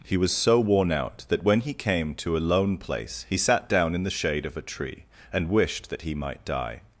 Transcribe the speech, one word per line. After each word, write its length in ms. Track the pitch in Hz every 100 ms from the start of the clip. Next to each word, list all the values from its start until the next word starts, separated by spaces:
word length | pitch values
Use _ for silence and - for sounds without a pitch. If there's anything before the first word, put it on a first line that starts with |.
He 140 | - 92
was 140 | 90
so 280 | - - 117
worn 320 | 107 98 90
out 340 | 76 62 - -
that 140 | 85
when 180 | 95 107
he 120 | 135
came 420 | 139 107 87 76
to 200 | 71 85
a 100 | 82
lone 320 | 82 90 98 92
place 480 | - 62 55 - -
he 80 | 101
sat 320 | - 123 -
down 240 | 95 82
in 100 | 87
the 140 | 95 -
shade 280 | 80 73
of 120 | 71 76
a 40 |
tree 440 | - - 69 - - - -
and 180 | 92 82
wished 400 | 107 87 - -
that 120 | 73
he 140 | 82
might 280 | 73 69 -
die. 380 | - 67 58 58 - _